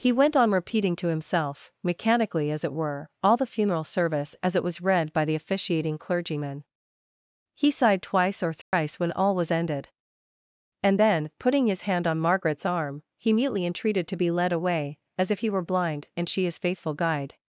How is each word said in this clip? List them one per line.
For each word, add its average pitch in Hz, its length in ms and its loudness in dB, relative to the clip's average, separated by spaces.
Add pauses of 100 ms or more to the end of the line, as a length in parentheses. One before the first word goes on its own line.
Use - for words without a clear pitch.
He 247 100 4
went 277 240 4
on 240 140 6
repeating 190 460 0
to 170 140 -2
himself, 160 600 -4 (120)
mechanically 180 680 0
as 151 140 -2
it 143 100 -4
were, 151 380 -4 (100)
all 214 160 4
the 262 80 0
funeral 196 380 0
service 156 580 -2
as 180 140 0
it 185 80 2
was 175 180 -4
read 175 320 0
by 156 120 2
the 156 100 0
officiating 156 640 -2
clergyman; 147 640 -4 (920)
he - 160 2
sighed 214 320 4
twice 190 400 0
or 165 100 0
thrice - 480 -4
when 170 120 0
all 196 240 0
was 175 160 0
ended; 160 380 -2 (920)
and 196 160 4
then, 190 420 2
putting 254 300 2
his 190 140 0
hand 175 260 0
on 160 100 0
Margaret's 165 460 0
arm, 156 380 -2 (160)
he 220 160 2
mutely 220 320 0
entreated 190 420 -2
to 180 80 -6
be 170 160 0
led 175 220 0
away, 165 460 -2 (180)
as 185 120 0
if 202 100 -2
he 220 100 -2
were 190 120 0
blind, 170 540 -2
and 170 140 -4
she 185 160 0
his 170 120 -4
faithful 175 360 -4
guide. 151 420 -2 (180)